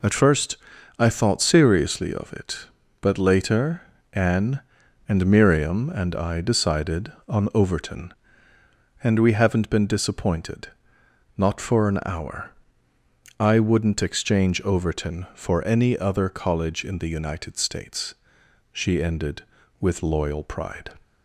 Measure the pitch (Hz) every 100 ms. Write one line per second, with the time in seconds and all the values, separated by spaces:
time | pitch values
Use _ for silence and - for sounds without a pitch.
0 | 104 - 139 143 - - - - - -
1 | 117 - 107 92 - 170 139 92 73 -
2 | 90 - - - - - - _ _ _
3 | 101 95 95 95 - 113 147 165 - _
4 | _ 101 90 92 107 135 _ _ _ _
5 | - 98 90 104 104 78 76 95 143 139
6 | 90 - 85 85 90 117 - 78 80 82
7 | - - - 107 101 110 95 85 - -
8 | 87 - _ _ _ _ _ _ _ _
9 | 117 110 117 107 113 113 107 110 104 104
10 | - - 107 82 - - - _ _ _
11 | _ _ _ - 98 - - 117 104 98
12 | - 87 67 - - _ _ _ _ _
13 | _ _ - _ 107 113 110 113 107 101
14 | 90 - - 101 92 87 - 92 87 -
15 | 85 85 92 - - 85 95 113 123 123
16 | 98 95 95 - 98 85 82 82 - 90
17 | 82 80 78 78 - - - - - -
18 | - - _ _ _ _ _ - - 85
19 | 82 80 76 - - _ _ _ 95 85
20 | 87 78 73 76 - - - - - -
21 | _ _